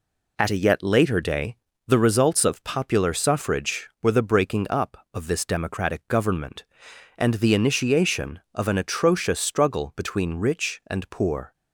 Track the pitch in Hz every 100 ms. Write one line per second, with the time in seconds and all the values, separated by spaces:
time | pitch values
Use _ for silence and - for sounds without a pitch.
0 | _ _ _ - 110 101 101 95 98 110
1 | 160 98 82 73 71 - _ _ - 123
2 | 113 107 139 160 95 78 - 135 - 110
3 | 92 80 - 147 - 71 73 - - _
4 | 113 117 107 107 95 107 101 139 113 -
5 | _ 95 80 85 - 87 82 - 87 80
6 | _ 117 107 87 71 - _ _ - -
7 | - - 120 113 113 104 120 - 123 143
8 | 180 - 67 85 _ - 107 98 90 -
9 | 165 180 - - - - 147 107 73 -
10 | - 101 90 82 113 170 - - _ 95
11 | - - 95 69 64 _ _